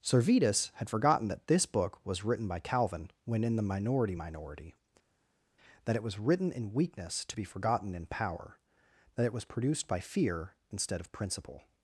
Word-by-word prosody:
Servetus 125 - +5
had - - -7
forgotten 110 +1 +5
that 100 - -6
this 170 +3 +6
book - - -1
was 95 0 -4
written 115 0 0
by 85 -2 -4
Calvin 95 -8 -1
when 115 -2 0
in 115 -1 +2
the 110 - +1
minority 105 +1 +1
minority; 80 -2 -10 1.1
that 115 - +2
it 115 - -1
was 110 -3 -5
written 175 - +3
in 115 -4 -6
weakness 165 +5 -1
to - - -9
be 110 - -4
forgotten 100 +2 -1
in 85 -2 -8
power; - - -5 0.6
that 120 - +3
it 120 - 0
was 120 -4 -5
produced 135 +9 -1
by 90 - 0
fear 85 -1 -1 0.2
instead 100 -3 -2
of 95 - -16
principle. 100 -4 -6
110 Hz, 175 wpm, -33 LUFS, 95-120 Hz, 1.1 s, this